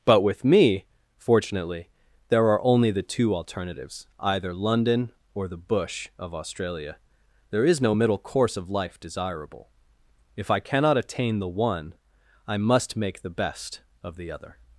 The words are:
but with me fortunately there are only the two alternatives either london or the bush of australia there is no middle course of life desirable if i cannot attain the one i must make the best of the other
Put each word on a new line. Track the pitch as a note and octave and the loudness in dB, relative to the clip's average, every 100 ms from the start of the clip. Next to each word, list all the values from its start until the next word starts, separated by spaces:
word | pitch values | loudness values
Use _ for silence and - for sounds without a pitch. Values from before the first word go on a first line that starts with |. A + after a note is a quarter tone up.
but | - A2 | 6 6
with | G2+ F#2+ | 4 0
me | B2+ F#3+ C#3+ F#2+ _ _ _ _ | 4 6 6 2 _ _ _ _
fortunately | - A2+ - G2 E2+ E2+ E2+ _ _ _ _ | 4 4 4 -6 -6 -8 -12 _ _ _ _
there | A#2 A2+ | 2 4
are | G#2+ | 4
only | B2+ B2 A#2 | 4 4 4
the | G2 | 2
two | - - A2+ | -4 0 0
alternatives | F2+ E2 - F2+ D2 C2 - - _ | 0 -4 -8 -8 -10 -14 -16 -18 _
either | G2 G2 F#2 | -4 -2 -4
london | F2+ G#2+ A#2 A#2 A#2+ A#2+ _ _ | -4 0 2 2 0 -2 _ _
or | G#2 F#2 | -8 -8
the | F2 | -8
bush | F2 G#2 E2 - - - | -2 -2 -2 -10 -14 -12
of | F2+ | -10
australia | E2 D#2+ - F2+ E2+ D2 E2 _ _ _ _ _ | -10 -10 -8 -6 -6 -10 -14 _ _ _ _ _
there | G#2 | 0
is | C#3+ D#3+ | 2 4
no | A#2+ | 2
middle | G#2+ A#2 G2+ | 4 2 0
course | - C3+ A#2 - | 0 0 2 0
of | F2+ | -4
life | G2+ F2+ - | -4 -4 -10
desirable | F2 F#2 F#2 E2 D2+ C2+ - _ _ _ _ _ _ | -12 -8 -6 -8 -12 -18 -20 _ _ _ _ _ _
if | - G2+ | -12 -2
i | G2+ | -2
cannot | - C3+ D3+ C3+ | 0 0 2 2
attain | - - A#2+ G#2+ | -2 -4 -2 -2
the | F#2 | -4
one | F2+ A#2 F2 D#2 - _ _ _ _ - | -2 0 -2 -8 -18 _ _ _ _ -6
i | G#2 | -2
must | A2 B2+ - A2+ | 2 2 2 -4
make | G2+ - | -4 -6
the | F#2 | -10
best | F2 F2+ - - - _ _ | -4 -4 -6 -14 -16 _ _
of | F2 E2+ | -14 -12
the | E2+ | -10
other | D2 C#2+ - - | -10 -14 -20 -20